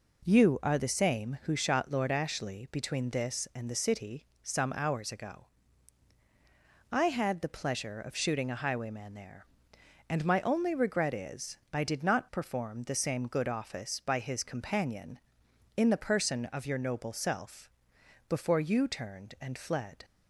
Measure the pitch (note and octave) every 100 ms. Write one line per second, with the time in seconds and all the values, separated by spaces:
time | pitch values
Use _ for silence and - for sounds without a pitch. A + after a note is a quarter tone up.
0 | _ _ - A3 G#3+ C3 - D3 C3+ -
1 | F#3+ A2+ G#2+ C3+ - D3+ - C3 - C#3
2 | C3 C#3 D#3 - G#2+ F#2+ B2+ C#3+ - C#3
3 | B2 B2 A#2+ - - B2 A#2+ A#2+ - A3+
4 | G#2 B2 _ _ - - C3 B2+ D3+ B2
5 | G#2+ G#2+ G#2 - - _ _ _ - _
6 | _ _ _ _ _ _ _ _ _ B3+
7 | E4+ B3 G3+ F3+ D#3 - D3 B2 A2 G#2+
8 | - - F3 C#3+ B2+ A#2+ C#3 B2 A2+ G#2+
9 | G#2 G#2 F#2+ G2 - _ _ - - -
10 | _ D#3+ D#3+ F#3 A#3 D#4+ F4 D4+ B3+ F3
11 | D3+ A2+ F2+ - - - _ D3 D3 D3
12 | E3+ A#3+ - - - B2+ A2+ A2+ A#2+ C3+
13 | D3+ B2+ A#2+ C#3+ B2 A2+ G#2+ F#2 A2 -
14 | - C3 A#2 B2 - B2 - G#3 D#3 G#2
15 | F#2 B2+ _ _ _ _ _ - A3+ G3+
16 | - G#3+ - B2 A#2+ C#3 C3 C3 B2+ A#2+
17 | A2+ - - G#2 - - - _ _ _
18 | - - _ D#3+ - E3 D#3 A3+ C4+ -
19 | G#2+ F#2+ G2+ - C3 B2+ - D#3+ G2+ -
20 | - _